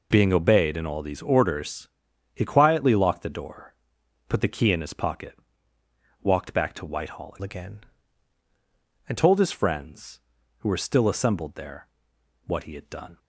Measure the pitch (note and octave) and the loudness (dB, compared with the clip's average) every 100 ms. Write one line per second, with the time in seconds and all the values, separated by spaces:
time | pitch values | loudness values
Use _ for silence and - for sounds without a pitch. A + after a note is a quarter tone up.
0 | _ G#2+ G2 F2+ E2 G#2+ D#2+ D#2+ D#2+ D2+ | _ 4 4 4 4 4 2 -4 -6 -6
1 | D2+ D2 - C3 F#2+ D2 D2 - - _ | -8 -10 0 2 2 -2 -8 -12 -18 _
2 | _ _ _ - - C#3+ D3+ D#3+ C3 G#2+ | _ _ _ -6 0 4 4 4 2 4
3 | F#2 - - D2+ D2+ - - _ _ _ | 2 0 -8 -8 -12 -14 -20 _ _ _
4 | _ _ _ A2 G#2 - A2+ E2+ D#2 - | _ _ _ -2 -2 2 2 2 -4 -6
5 | E2+ D2+ - - _ _ _ _ _ _ | -6 -6 -14 -18 _ _ _ _ _ _
6 | _ _ G2 F#2 - F2+ D#2 - D#2+ D2+ | _ _ 0 0 0 -2 -2 -6 -8 -8
7 | D#2 - D#2 - G2 F#2 F2+ G#2 - _ | -8 -12 -16 -12 -10 -10 -12 -16 -20 _
8 | _ _ _ _ _ _ _ _ _ _ | _ _ _ _ _ _ _ _ _ _
9 | - A#2+ E3+ F#3+ F#3+ - F#2+ D2+ C#2+ D2+ | -10 2 4 4 2 0 -2 -2 -8 -18
10 | - - _ _ _ _ G#2+ F#2 - C3+ | -20 -20 _ _ _ _ -2 -2 0 2
11 | G#2+ - A#2+ F#2+ D#2 - C#2+ C#2+ - _ | 2 0 -2 -2 -6 -12 -14 -14 -20 _
12 | _ _ _ _ - E2 D#2+ D2 _ D2+ | _ _ _ _ -6 -6 -6 -14 _ -14
13 | D#2 E2+ | -14 -20